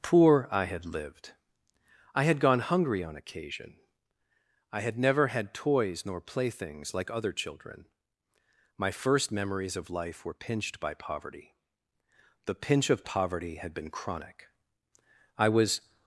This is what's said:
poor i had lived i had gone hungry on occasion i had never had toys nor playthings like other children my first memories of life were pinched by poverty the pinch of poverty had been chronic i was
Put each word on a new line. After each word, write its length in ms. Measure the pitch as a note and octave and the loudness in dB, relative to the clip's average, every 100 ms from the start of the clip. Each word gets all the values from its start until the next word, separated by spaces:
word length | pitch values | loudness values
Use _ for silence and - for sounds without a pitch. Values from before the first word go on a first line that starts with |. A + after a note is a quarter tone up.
poor 460 | - F3 D#3+ D3 B2+ | 8 8 10 8 4
i 140 | G2 | -2
had 200 | F2+ F2+ | 0 -4
lived 480 | E2+ E2 D2 - - _ _ _ _ _ _ _ _ | -6 -8 -10 -14 -20 _ _ _ _ _ _ _ _
i 100 | - | 0
had 160 | D3 D3 | 2 4
gone 200 | C#3 B2 | 6 4
hungry 440 | - F3+ D#3 G2 | 4 2 2 0
on 120 | E2 D2+ | -4 -10
occasion 640 | - D#2+ D2+ - - - _ _ _ _ _ _ _ _ _ | -14 -12 -12 -14 -16 -20 _ _ _ _ _ _ _ _ _
i 80 | G#2+ | -4
had 180 | A2+ A2+ | -4 2
never 300 | C3 C#3 C3+ | 2 4 2
had 260 | A#2+ G2+ | 0 -4
toys 520 | - D3 C#3 G2+ E2+ G2+ | -4 2 2 2 -4 -6
nor 140 | F2+ | -8
playthings 720 | - C3 B2+ - E2+ D2 D2+ | -6 -4 -4 -4 -10 -8 -8
like 160 | F2+ F#2 | -6 -6
other 220 | A#2 G#2+ | -4 -4
children 540 | E2+ D#2+ C#2+ D2+ - - _ _ _ _ _ _ _ _ - | -4 -10 -12 -16 -18 -20 _ _ _ _ _ _ _ _ -4
my 160 | G2 | -4
first 400 | - C3 C#3 - | -2 2 2 2
memories 440 | G#2 G2+ G2 F#2+ F2+ | -4 -4 -4 -4 -6
of 140 | E2 | -6
life 340 | F2 E2+ E2 | -6 -6 -8
were 100 | E2+ | -12
pinched 460 | - - A2+ - - | -10 -6 -4 -6 -6
by 140 | D2+ | -8
poverty 600 | D2+ - D2+ - D2 - _ _ _ _ _ _ _ _ _ - | -8 -8 -8 -8 -16 -20 _ _ _ _ _ _ _ _ _ -8
the 80 | |
pinch 360 | G2 - C#3+ - | -8 2 2 4
of 140 | B2 | 0
poverty 520 | - G2+ F#2 F2 F2 D#2+ | 0 -2 -2 -4 -8 -10
had 180 | E2 | -10
been 160 | D#2 D#2 | -10 -12
chronic 580 | - - E2+ D2 - - _ _ _ _ _ _ _ _ - | -10 -8 -8 -10 -20 -20 _ _ _ _ _ _ _ _ 2
i 120 | A2 | 4
was 340 | A2+ G#2+ - _ _ | 6 4 0 _ _